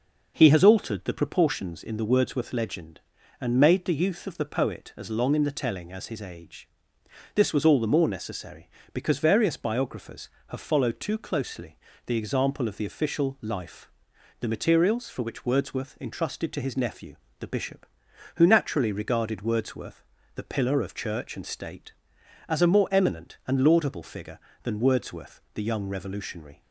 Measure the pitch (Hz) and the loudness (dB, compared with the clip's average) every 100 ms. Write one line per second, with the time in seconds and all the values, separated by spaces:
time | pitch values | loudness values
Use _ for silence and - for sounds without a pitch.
0 | _ _ _ - 156 147 196 226 - 98 | _ _ _ 8 8 10 8 8 2 -4
1 | - - 143 - 156 - 90 82 - 110 | -4 -4 -2 2 2 0 -6 -8 -6 -4
2 | 107 127 127 - - 123 113 - 82 80 | 2 2 2 -2 -4 -4 -4 -8 -14 -20
3 | _ _ _ _ 123 123 147 180 185 143 | _ _ _ _ 0 4 6 4 0 -2
4 | 190 170 - - 147 - 127 90 - - | -2 -4 -12 -6 -4 0 -2 -2 -12 -14
5 | 95 110 127 151 147 143 127 95 85 95 | -4 0 2 2 0 -2 -4 -6 -8 -12
6 | - 110 98 85 85 - - _ _ _ | -10 -10 -10 -12 -16 -20 -20 _ _ _
7 | _ - - - - 147 156 139 110 151 | _ -20 -4 2 2 4 6 4 4 2
8 | 151 95 - - 92 80 - - - - | 2 -2 -8 -12 -12 -16 -20 -20 -10 -6
9 | - 143 156 208 202 - 113 117 135 101 | -2 2 4 4 2 0 -2 -2 -2 -6
10 | - - - _ _ - - 151 123 - | -14 -16 -16 _ _ -12 0 2 2 -2
11 | - 220 - 165 - - 82 _ - - | -4 -6 -2 -4 -4 -10 -14 _ -20 -20
12 | - 117 107 131 135 139 113 - 101 - | -4 -4 0 0 0 0 -4 -2 -8 -2
13 | 151 - 139 135 107 98 87 - - _ | -4 -2 -4 -4 -6 -6 -6 -16 -20 _
14 | _ _ - _ 113 113 - 165 180 233 | _ _ -20 _ -4 -2 2 4 2 0
15 | - - 113 - 120 131 139 131 131 - | -6 -2 -2 -2 0 0 0 -6 -6 -10
16 | 131 - 156 - 151 - 127 123 120 - | -10 -4 -6 -4 -6 -4 -4 -2 -4 -4
17 | 78 69 _ _ - 120 - - - _ | -16 -16 _ _ -6 -6 -6 -14 -20 _
18 | _ - - - 170 214 - 156 113 101 | _ -20 -20 2 4 4 2 0 0 0
19 | 107 117 110 98 107 113 110 - 82 - | -2 -2 0 -4 -2 -2 -4 -12 -14 -14
20 | _ _ _ - - - 127 143 92 - | _ _ _ -14 -6 -2 0 0 -2 -6
21 | 110 110 - - 90 - 85 87 - _ | -4 -4 -6 -10 -10 -10 -10 -12 -18 _
22 | _ _ _ - - 151 170 202 190 196 | _ _ _ -20 -6 2 4 4 4 2
23 | 170 82 80 - - 131 139 165 147 87 | 2 -2 -12 -14 -2 4 6 4 2 -6
24 | - 92 82 80 _ _ - 107 127 131 | -10 -12 -12 -16 _ _ -6 0 2 2
25 | - 85 71 - _ - 107 110 98 98 | -2 -12 -12 -20 _ -8 -4 -4 -4 -6
26 | 92 101 - 85 76 71 _ | -6 -8 -8 -12 -16 -20 _